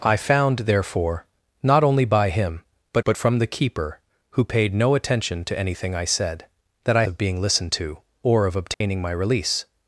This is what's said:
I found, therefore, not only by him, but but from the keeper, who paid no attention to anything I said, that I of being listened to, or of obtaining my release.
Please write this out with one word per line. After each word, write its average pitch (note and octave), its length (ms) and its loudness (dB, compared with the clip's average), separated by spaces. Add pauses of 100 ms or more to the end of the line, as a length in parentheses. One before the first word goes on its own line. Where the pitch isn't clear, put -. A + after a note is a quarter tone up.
I G#2+ 140 4
found, C#3 420 2
therefore, F#2+ 640 0 (360)
not C#3+ 220 4
only C3+ 220 4
by G#2 240 2
him, E2+ 340 -2 (300)
but A#2 120 0
but A2 120 2
from A#2+ 240 0
the A2+ 80 2
keeper, G2 540 -4 (300)
who B2+ 140 0
paid G#2+ 300 0
no A#2+ 200 2
attention A2 520 -2
to - 120 -4
anything F#2 360 -4
I F2 100 -4
said, E2+ 420 -4 (380)
that A#2 120 0
I A2+ 120 4
of F2+ 100 -6
being F#2 240 -2
listened F#2 320 -2
to, D#2 260 -6 (240)
or A2+ 240 2
of F#2 100 -2
obtaining G2 440 -4
my F2 100 -4
release. F#2+ 540 -2 (240)